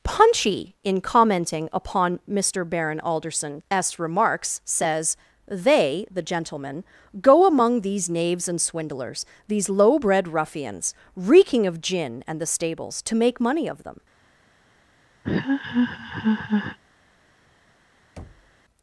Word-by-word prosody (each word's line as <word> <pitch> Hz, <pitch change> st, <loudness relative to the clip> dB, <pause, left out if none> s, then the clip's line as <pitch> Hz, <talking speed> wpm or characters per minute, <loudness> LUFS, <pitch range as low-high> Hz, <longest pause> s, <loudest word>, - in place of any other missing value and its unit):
Punchy 415 Hz, -, +3 dB
in 190 Hz, -2 st, 0 dB
commenting 180 Hz, -8 st, +2 dB
upon 180 Hz, -2 st, -1 dB
Mister 195 Hz, -2 st, -1 dB
Baron 160 Hz, -2 st, -3 dB
Alderson 155 Hz, -2 st, -4 dB
s 190 Hz, -1 st, -1 dB
remarks, 170 Hz, +7 st, 0 dB
says:" 160 Hz, -2 st, 0 dB, 0.3 s
They" 205 Hz, -, +2 dB
(the 180 Hz, -2 st, -6 dB
gentlemen)" 160 Hz, -2 st, -7 dB, 0.4 s
go 275 Hz, -, +8 dB
among 245 Hz, -9 st, +4 dB
these 195 Hz, -3 st, -3 dB
knaves 170 Hz, +1 st, -2 dB
and 175 Hz, -2 st, -4 dB
swindlers, 155 Hz, -4 st, -4 dB, 0.2 s
these 210 Hz, -3 st, -1 dB
low 205 Hz, +9 st, +5 dB
bred 195 Hz, -, +1 dB
ruffians, 145 Hz, -, -4 dB, 0.2 s
reeking 250 Hz, -, +6 dB
of 165 Hz, -2 st, -6 dB
gin 155 Hz, -9 st, -4 dB
and 160 Hz, 0 st, -8 dB
the 165 Hz, -, -5 dB
stables, 165 Hz, +1 st, -3 dB
to 225 Hz, -, -3 dB
make 245 Hz, +2 st, +1 dB
money 255 Hz, +8 st, 0 dB
of -, -, -11 dB
them. -, -, -17 dB
180 Hz, 110 wpm, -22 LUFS, 160-210 Hz, 0.4 s, go